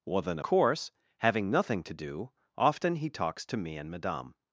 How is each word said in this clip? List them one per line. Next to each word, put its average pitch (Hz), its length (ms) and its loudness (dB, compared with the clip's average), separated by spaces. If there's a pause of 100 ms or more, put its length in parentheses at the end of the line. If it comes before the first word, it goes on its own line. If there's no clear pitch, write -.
Well, 92 160 2
then, 82 200 -2
course, 151 500 4 (280)
having 107 320 4
nothing 123 320 2
to - 100 -10
do, 78 380 -8 (260)
often 156 400 2
he 151 120 -4
talks - 380 -4
to 120 100 -2
me 80 200 -4
and 76 140 -8
Madame. 80 440 -6 (180)